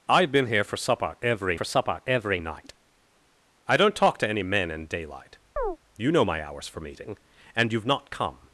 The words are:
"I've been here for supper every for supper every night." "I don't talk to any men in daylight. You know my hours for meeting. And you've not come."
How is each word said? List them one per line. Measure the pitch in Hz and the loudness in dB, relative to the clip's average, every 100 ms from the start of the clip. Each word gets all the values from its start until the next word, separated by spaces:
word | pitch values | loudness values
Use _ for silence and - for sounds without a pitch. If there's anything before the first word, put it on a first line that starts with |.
| - | 4
"I've | 147 175 | 2 4
been | 139 123 | 2 4
here | 107 | 2
for | 104 104 | 0 -2
supper | - 120 85 - | 0 0 0 -2
every | 120 113 95 | -2 0 0
for | 85 | 0
supper | - 135 - 85 - | 0 0 0 -4 -2
every | 127 104 92 | -2 0 -2
night." | 82 78 - _ _ _ _ _ _ _ _ _ - | -4 -12 -16 _ _ _ _ _ _ _ _ _ 0
"I | 135 | 4
don't | 208 208 | 4 4
talk | 196 - | 2 2
to | 110 | -2
any | 107 | 0
men | 92 101 85 | 0 0 0
in | 80 78 | -6 -6
daylight. | 87 78 67 - - _ 587 453 330 _ - | -8 -8 -14 -18 -20 _ -6 -4 -6 _ -4
You | 123 | 0
know | 165 | 2
my | 101 80 | 2 -2
hours | 73 71 - | -6 -12 -12
for | - | -12
meeting. | 76 71 - 101 _ _ - | -14 -14 -14 -16 _ _ -8
And | 113 117 | -2 0
you've | 113 107 | 0 0
not | 139 - | -2 -2
come." | - 98 67 - | -6 -6 -6 -20